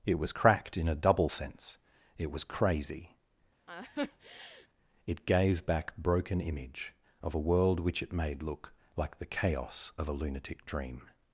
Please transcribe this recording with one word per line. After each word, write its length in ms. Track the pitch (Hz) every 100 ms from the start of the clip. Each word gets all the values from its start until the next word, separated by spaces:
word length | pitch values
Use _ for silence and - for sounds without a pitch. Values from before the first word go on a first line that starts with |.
It 140 | - 85
was 120 | 76
cracked 480 | - 113 98 - -
in 120 | 82
a 60 |
double 340 | 76 92 95 78
sense 520 | - 65 - - - _ _ _ -
it 140 | 80
was 140 | 71 -
crazy. 720 | - 101 78 71 76 - _ _ _ _ _ - 175 240 - 277 _ - - - - - _ _ _ -
It 180 | 85
gave 420 | - 90 95 87 -
back 300 | 80 - -
broken 440 | 85 90 90 90
image 540 | 82 76 65 - - _ _ _
of 140 | 82
a 40 | 82
world 420 | 78 90 92 87
which 200 | 87 -
it 120 | 85
made 300 | 90 78 69
look 300 | 78 73 - - _ -
like 220 | 73 -
the 80 | -
chaos 640 | - 95 69 64 - - -
of 100 | 76
a 40 |
lunatic 520 | 71 76 69 - -
dream. 440 | - 78 65 64 - _ _